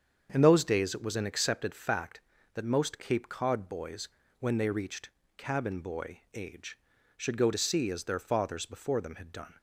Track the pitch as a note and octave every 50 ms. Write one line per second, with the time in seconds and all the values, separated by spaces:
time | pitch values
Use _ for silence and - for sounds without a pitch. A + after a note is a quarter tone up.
0 | _ _ _ _ _ - - C3+ C#3+ D#3 E3+ E3 C#3+ - A2 G2 G2 F#2 - G#2+
1 | A2+ A2 G#2 A2+ G#2 G2+ - - - - A2+ - - G2+ - - - - A#2 F2
2 | E2+ - - - _ _ _ _ _ _ _ A2+ A2 A#2 B2 C#3+ D3+ - - -
3 | - - B2+ A#2 - _ - - B2 C3 B2+ A2+ F#2+ F2+ G2 E2+ D#2+ E2 E2+ G#2+
4 | - - _ _ _ _ _ _ - A#2+ A#2+ A2+ A2 G#2+ G2+ G#2 G2 F2+ - -
5 | - - _ _ _ _ _ - - - C#3 C#3 B2 G#2 F#2+ F2+ D#2+ F2+ E2 E2
6 | - - F2 - _ _ - A2+ F#2+ F2 - - - - - _ _ _ _ _
7 | _ _ _ - - - A#2 A#2 B2 A#2 A2 G#2+ - - - E3+ C3 G2 F2+ E2+
8 | - - F#2+ F2+ - - A#2+ A2 G2+ F#2 E2+ E2 - - - - - - C3+ A#2
9 | E2+ D#2 D#2+ - F2+ E2 - F#2 D2+ - - -